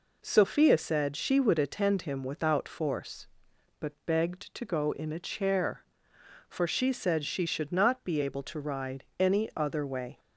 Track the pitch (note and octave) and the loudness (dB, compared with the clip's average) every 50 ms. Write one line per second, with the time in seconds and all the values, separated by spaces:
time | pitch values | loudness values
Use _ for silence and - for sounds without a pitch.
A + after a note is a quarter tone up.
0 | _ _ _ _ - - - A3 G3 - - D4 D4+ D#4 F#3+ D3+ - - D#3+ D3+ | _ _ _ _ -12 4 6 6 6 6 4 4 6 6 6 4 2 0 0 0
1 | D3 D3 D3 - - - C4+ C#4 B3+ A#3 F3 - C#3+ - - - G3+ G3+ G3+ F#3 | 0 0 -2 -4 -2 2 2 4 4 4 2 2 0 -2 -2 0 2 2 2 0
2 | - D#3 C#3 C3+ C3 B2+ C#3+ - E3 D#3 D#3 C#3 - - - - D#3+ D3 B2+ G#2 | -2 -4 -6 -4 -4 -6 -4 -2 0 2 2 0 0 -4 -6 -4 -2 -2 -2 -2
3 | - - - - - - - - - _ _ _ _ _ _ _ - D3 _ _ | -6 -10 -14 -16 -16 -20 -20 -20 -20 _ _ _ _ _ _ _ -8 -8 _ _
4 | _ - D#3+ D#3+ E3 F3 F3+ - - - _ - A#3+ - F3+ D#3 D3 D3+ - - | _ 0 2 2 2 0 -4 -10 -14 -14 _ -10 -6 -2 -2 0 0 0 -2 -2
5 | D#3 D#3 D3+ E3+ - - - - G3 F#3+ G3 F#3+ E3+ A#2 - - _ _ _ _ | -4 -4 -6 -6 -8 -10 -6 -2 0 0 2 2 0 0 -2 -6 _ _ _ _
6 | _ _ _ - - - - - _ _ - - F3 E3 - - B3+ C4 B3+ - | _ _ _ -20 -20 -20 -20 -20 _ _ -2 -2 -2 -2 0 0 0 0 -2 0
7 | - F#3 E3 D#3 D3 - - - F3 D#3+ - - D#3 C#3+ E3+ F#3 G3+ A#3 C4 - | 0 0 0 0 -2 -4 -4 -2 -2 -2 -2 -4 -4 -2 0 2 2 2 0 -2
8 | _ - D#3+ D3 C#3 C#3 - C#3+ C#3+ - - D#3 C#3 D3 C#3 C3+ C3 C3 C3 C3+ | _ -2 -2 0 -2 -2 -4 -6 -8 -6 -10 -6 -6 -4 -6 -4 -6 -6 -8 -10
9 | - _ _ - F#3+ F#3 G3 G#3 A3 - - - D3+ D3 C#3+ D3+ D3 C3+ C3+ B2+ | -12 _ _ 2 2 4 4 2 0 -2 -2 -2 -2 0 0 -2 -2 -2 -4 -4
10 | B2 B2 C3+ _ _ _ _ | -4 -6 -10 _ _ _ _